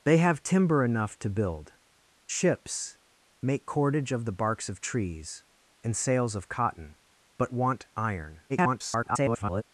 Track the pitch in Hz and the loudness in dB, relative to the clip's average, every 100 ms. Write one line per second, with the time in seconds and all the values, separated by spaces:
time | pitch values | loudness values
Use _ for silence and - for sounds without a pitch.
0 | - 160 175 160 - 185 185 147 123 117 | 6 6 6 2 2 4 6 4 4 2
1 | 107 - 107 98 101 78 80 _ _ _ | 0 -2 -4 0 -2 -4 -12 _ _ _
2 | _ _ - - 180 139 - - - - | _ _ -8 0 0 0 -4 -8 -8 -14
3 | _ _ _ _ 123 135 - 151 143 151 | _ _ _ _ -2 -2 -2 0 2 0
4 | 135 123 117 92 110 110 - 98 - 123 | -2 -4 -4 -2 -2 -2 -6 -8 -4 -2
5 | 95 80 78 - _ _ _ _ 117 110 | -2 -6 -12 -16 _ _ _ _ -4 -2
6 | - 127 120 104 - - 117 - 76 - | 0 2 0 -4 -8 -4 -4 -4 -16 -18
7 | _ _ _ - 123 120 127 127 - - | _ _ _ -4 -2 0 0 -2 -6 -4
8 | 110 95 76 78 _ 139 175 127 - 113 | -4 -4 -8 -16 _ 0 2 0 -2 -4
9 | 117 - 139 117 101 92 - | 0 0 0 0 -2 -4 -4